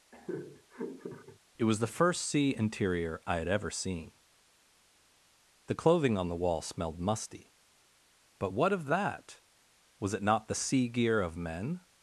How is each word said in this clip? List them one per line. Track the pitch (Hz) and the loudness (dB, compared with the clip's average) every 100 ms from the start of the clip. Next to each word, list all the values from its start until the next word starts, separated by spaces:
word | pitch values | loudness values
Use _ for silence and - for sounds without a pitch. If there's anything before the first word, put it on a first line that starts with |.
| _ - - - - - _ - - - - - - - _ - | _ -16 -10 -10 -10 -18 _ -12 -12 -10 -14 -14 -18 -20 _ 0
It | |
was | 113 107 | 2 2
the | 110 | 0
first | - 175 165 | 2 2 2
sea | - 147 139 120 | -2 0 0 2
interior | 107 - 98 87 82 80 - | -2 0 0 0 -2 -6 -2
I | 87 | -2
had | 82 | 2
ever | 104 85 | 0 0
seen. | - 95 87 - _ _ _ _ _ _ _ _ _ _ _ _ _ _ _ - | -6 -6 -6 -8 _ _ _ _ _ _ _ _ _ _ _ _ _ _ _ -6
The | |
clothing | 104 160 175 139 101 | 2 4 4 4 2
on | 87 | 0
the | 85 | 0
wall | 87 82 | 0 0
smelled | - - 82 82 | -4 -6 -6 -2
musty. | 90 110 - - - _ _ _ _ _ _ _ _ _ | -2 -2 -6 -14 -20 _ _ _ _ _ _ _ _ _
But | 98 | -4
what | 98 180 | 2 2
of | 202 139 | 0 -2
that? | 170 185 - - - _ _ _ _ _ _ | -2 -2 -6 -16 -20 _ _ _ _ _ _
Was | 101 | -2
it | 98 | 0
not | 101 110 - | 4 2 2
the | - | -4
sea | - 135 120 | 2 2 2
gear | 120 113 110 | 2 4 4
of | 87 82 | 2 -2
men? | 85 82 120 180 _ _ | -6 -4 -4 -6 _ _